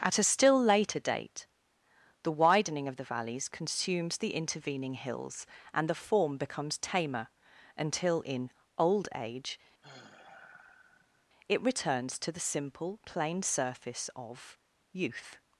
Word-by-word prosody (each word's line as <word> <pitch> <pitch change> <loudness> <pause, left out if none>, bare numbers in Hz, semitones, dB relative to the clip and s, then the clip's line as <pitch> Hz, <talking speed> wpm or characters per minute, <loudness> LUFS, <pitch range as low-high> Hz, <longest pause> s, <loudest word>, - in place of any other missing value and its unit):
At 180 +3 +4
a 210 - +4
still 270 +6 +8
later 210 -4 +5
date - - -4 0.8
the 165 - 0
widening 160 -2 +5
of 135 - -6
the 135 -1 -11
valleys 120 +2 -4
consumes 170 +1 -1
the 220 - -3
intervening 145 -4 -4
hills, 65 - -7 0.3
and 155 +1 +2
the 170 - -2
form 175 - +2
becomes 145 +1 -4
tamer, 145 - -1 0.5
until 165 +2 +1
in" 125 -2 -5 0.3
old 180 +3 +3
age" 120 +4 -7 1.9
it - - +2
returns 135 - 0
to 170 - -4
the 175 0 -6
simple 160 - -3
plain 170 +2 -2
surface 125 -7 -1
of" 125 0 -14 0.3
youth." - - -6
155 Hz, 125 wpm, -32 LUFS, 130-180 Hz, 1.9 s, still